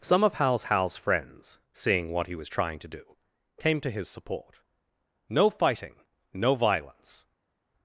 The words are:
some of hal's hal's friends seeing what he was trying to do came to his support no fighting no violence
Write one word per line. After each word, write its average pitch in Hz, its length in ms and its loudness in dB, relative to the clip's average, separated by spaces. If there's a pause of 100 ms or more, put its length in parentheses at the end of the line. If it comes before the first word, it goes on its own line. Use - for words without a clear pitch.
some 185 200 4
of 208 100 4
hal's 127 300 2
hal's 95 340 0
friends - 640 -4 (140)
seeing 90 380 0
what 85 140 0
he 90 80 -8
was 78 160 -10
trying 82 300 -2
to - 80 -16
do 78 300 -18 (420)
came 156 220 0
to 131 100 -6
his 98 180 -6
support - 520 -10 (680)
no 175 220 4
fighting 127 460 -2 (360)
no 117 220 2
violence 95 720 -2 (580)